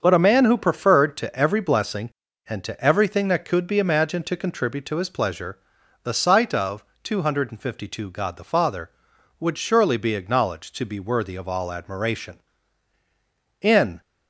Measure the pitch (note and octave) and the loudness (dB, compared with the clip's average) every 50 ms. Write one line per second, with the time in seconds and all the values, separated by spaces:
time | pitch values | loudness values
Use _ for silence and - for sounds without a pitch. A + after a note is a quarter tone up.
0 | - F3 F#3 E3 F3 G3 A#3 C4+ C4 A3 B3 - - F3+ D#3 - - G3 F3+ C#3+ | 6 6 6 6 6 6 6 6 6 4 4 4 2 0 0 2 4 6 6 6
1 | C#3 D3 - - - G#2+ - B2+ C#3+ D#3 F#3+ A3 F#3+ E3 C3+ G#2+ G2+ - - G2+ | 6 2 0 -8 -8 -8 -2 0 0 2 2 -2 0 2 0 0 0 -2 -6 -8
2 | A2 A#2 _ _ _ _ _ _ _ - A2+ G2+ - - G#2 - - C#3 D#3+ G3 | -8 -8 _ _ _ _ _ _ _ -8 -8 -8 -6 -10 -10 0 2 2 4 4
3 | G#3+ F#3+ - G3+ G3+ F#3+ F#3 D#3+ - - F3 F3 F3 F3 G#3 G3+ G3 F3+ D#3 D3+ | 2 2 0 -2 0 0 0 -2 -2 0 -2 -2 0 0 0 0 2 2 2 2
4 | D#3+ D#3 - F3 E3+ - F3+ E3+ - F3+ - - C3 A#2+ A#2+ C#3+ C3+ - D3+ E3 | 0 0 -2 -6 -4 -4 -6 -4 -4 -6 -4 -2 -4 -4 -4 -6 -6 -4 -4 -4
5 | F#3 - - - A#2 G2 E2+ - F2 F2+ - _ _ _ _ _ _ _ _ _ | -4 -6 -4 -2 -2 -2 -2 -6 -10 -12 -12 _ _ _ _ _ _ _ _ _
6 | _ B2 A#2 - - F3 F#3 A3 A#3+ - - A2+ G2 F#2+ G2+ G#2+ _ _ _ _ | _ -6 -4 -2 2 4 4 4 4 2 0 -2 -2 -2 -6 -8 _ _ _ _
7 | _ - A3 G3+ D3 D3+ C#3+ C#3+ C3+ A2+ A2+ - - C3 A2 - G#2+ - - - | _ -4 -4 -2 0 0 0 -2 -4 -4 -6 -8 -8 -8 -8 -6 -10 -10 -8 -8
8 | G#2+ G2 F#2 - G2+ F2+ F2 - F2 - - E3+ E3+ C#3+ G2+ F2+ E2 - _ _ | -8 -8 -6 -6 -6 -6 -6 -8 -8 -2 0 0 0 0 -2 -6 -10 -12 _ _
9 | _ _ _ _ _ _ _ _ D#3+ E3+ D#3 - - - A3+ A#3 G#3+ E3+ B2 A2 | _ _ _ _ _ _ _ _ -4 -4 -4 -4 -4 2 2 4 4 4 2 0
10 | G2 A2+ G#2+ G2+ F2+ F#2+ A#2+ C3 A#2 F#2 E2+ D#2+ - - - - B2+ G2+ G#2 G2+ | 0 -2 -4 -4 -4 0 0 0 0 0 -2 -8 -14 -18 -8 -8 -8 -6 -6 -8
11 | F#2 G2+ B2 A#2 G#2 F#2+ F#2 F#2 F2+ F#2 F#2 F#2 F#2 F2 F2 F2 E2 - G2 F#2+ | -6 -4 -2 -2 -2 -4 -8 -10 -6 -6 -4 -4 -4 -6 -8 -10 -10 -10 -6 -4
12 | G#2+ A2+ A2+ - - - F2 _ _ _ _ _ _ _ _ _ _ _ _ _ | -2 -2 -2 -4 -8 -16 -18 _ _ _ _ _ _ _ _ _ _ _ _ _
13 | _ _ _ _ _ _ _ _ _ _ _ _ - G#3 A3+ G3+ C#3+ G2 E2+ E2 | _ _ _ _ _ _ _ _ _ _ _ _ 2 4 4 4 4 2 -4 -12
14 | _ _ _ _ _ | _ _ _ _ _